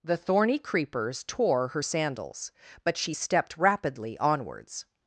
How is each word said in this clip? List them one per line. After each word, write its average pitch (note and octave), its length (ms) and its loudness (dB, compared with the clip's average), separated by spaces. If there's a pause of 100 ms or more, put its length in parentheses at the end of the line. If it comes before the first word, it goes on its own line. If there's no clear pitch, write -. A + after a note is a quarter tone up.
The E3+ 140 0
thorny G#3+ 400 4
creepers C3 640 -2
tore C3+ 460 2
her D3 140 -4
sandals, C#3 720 -4 (320)
but E3+ 100 2
she - 180 -4
stepped - 460 0
rapidly C3+ 640 0
onwards. F#2+ 680 -2 (200)